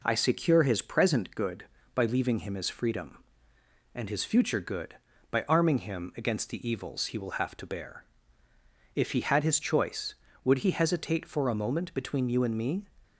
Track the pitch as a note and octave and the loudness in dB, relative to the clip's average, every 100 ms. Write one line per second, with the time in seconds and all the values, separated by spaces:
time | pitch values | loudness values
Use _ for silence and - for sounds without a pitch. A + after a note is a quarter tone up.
0 | - A2+ - B2 - E3 C#3 G#2+ - - | 0 2 2 2 4 4 6 0 0 2
1 | F3+ C#3 F#2 - G2 G2 - _ _ - | 4 2 0 -4 -4 -4 -16 _ _ 0
2 | A#2 B2+ B2+ A2+ G#2 G2 F2+ - A#2+ G2+ | 2 2 2 0 -2 -4 -6 -2 -2 -2
3 | D2+ - _ _ _ _ _ _ _ - | -8 -16 _ _ _ _ _ _ _ -8
4 | G#2+ G#2 - A#3+ - G#2+ F2+ F#2 E2 - | -6 -6 2 2 2 -2 -4 -6 -6 -14
5 | _ _ _ A2+ - D#3+ E3+ C3+ G#2 F#2 | _ _ _ -4 2 4 4 2 -2 -6
6 | F2 - A#2 G#2+ - G#2+ A#2+ G#2+ - - | -6 -4 -2 -2 -4 -6 -4 -4 -6 -6
7 | - A2 F#2+ - F2+ - F2+ F2+ - - | -6 -6 -6 -4 -6 -6 -8 -8 -8 -16
8 | _ _ _ _ _ _ _ _ _ - | _ _ _ _ _ _ _ _ _ -2
9 | C3 B2+ - C#3+ D#3 D3+ - D3+ F2+ - | 0 0 2 2 4 0 2 0 0 -4
10 | - - - - B2+ C3 F#3+ - E3 E3+ | -10 -14 -20 -4 2 4 2 2 0 0
11 | - D#3+ - D3+ C3+ G#2+ G#2+ D3+ F3+ - | -2 -4 -2 -2 0 0 0 -2 -2 -6
12 | - C#3 B2+ B2 B2 A2+ A#2+ F#3 G3+ - | -4 -2 2 2 2 0 -2 -2 -6 -20
13 | _ | _